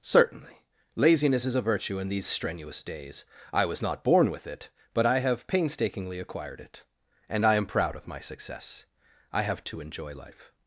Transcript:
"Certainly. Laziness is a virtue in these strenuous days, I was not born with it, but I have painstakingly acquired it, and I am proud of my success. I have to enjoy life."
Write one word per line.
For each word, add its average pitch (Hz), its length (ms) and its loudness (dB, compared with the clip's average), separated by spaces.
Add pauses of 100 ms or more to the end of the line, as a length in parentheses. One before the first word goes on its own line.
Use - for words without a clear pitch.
"Certainly. - 600 2 (320)
Laziness 135 500 4
is 127 100 0
a 127 60 2
virtue 101 380 0
in 95 100 -4
these 98 160 0
strenuous 82 560 -2
days, 73 440 -10 (260)
I 98 140 2
was 85 160 -2
not 85 220 -2
born 143 280 6
with 73 160 -10
it, 73 220 -10 (240)
but 113 120 2
I 127 140 2
have 127 280 -2
painstakingly 107 720 -2
acquired 76 420 -8
it, - 220 -20 (460)
and 107 160 0
I 110 100 6
am 104 100 2
proud 92 300 0
of - 120 -12
my 71 120 -8
success. - 680 -10 (480)
I 104 80 0
have 104 240 -2
to - 160 -6
enjoy 76 340 -10
life." - 380 -18 (140)